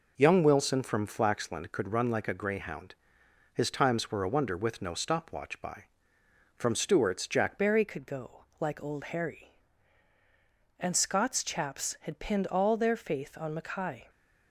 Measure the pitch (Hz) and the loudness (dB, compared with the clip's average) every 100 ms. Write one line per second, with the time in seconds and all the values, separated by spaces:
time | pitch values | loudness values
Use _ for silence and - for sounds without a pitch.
0 | _ - 143 190 151 139 - 131 127 110 | _ 6 8 8 8 6 4 -2 0 -2
1 | 104 - 107 104 - 80 90 - 98 113 | -2 2 2 2 -4 -8 -8 -6 -2 0
2 | 123 110 107 92 98 98 92 78 95 - | 0 -2 -4 -4 -4 -4 -8 -12 -14 -20
3 | _ _ _ _ _ - 120 - 139 117 | _ _ _ _ _ -2 -2 2 2 2
4 | - 104 95 139 120 87 113 - 92 85 | 0 -2 0 0 -2 -2 -4 -4 -8 -6
5 | - 160 - 73 71 - 80 87 - _ | -4 -4 -4 -10 -10 -10 -10 -12 -18 _
6 | _ _ _ _ _ _ 123 110 - 180 | _ _ _ _ _ _ -2 0 4 4
7 | 101 92 - 131 98 - 202 220 214 156 | 4 0 -2 0 0 0 2 2 0 -6
8 | 131 139 117 - _ _ 151 147 147 147 | -10 -10 -10 -18 _ _ -6 -4 -8 -8
9 | - 170 165 104 - _ _ _ _ _ | -6 -4 -6 -8 -20 _ _ _ _ _
10 | _ _ _ _ _ _ _ _ 180 170 | _ _ _ _ _ _ _ _ -2 0
11 | - 190 247 - - - 147 - - - | 2 2 2 -2 -4 -4 -4 -4 -8 -6
12 | - 156 - 208 185 185 202 226 226 226 | -10 -10 -2 -2 0 2 2 2 2 0
13 | - 147 147 - 156 156 - - 185 120 | -4 -6 -6 -8 -6 -6 -8 -6 -6 -8
14 | - _ _ _ _ | -16 _ _ _ _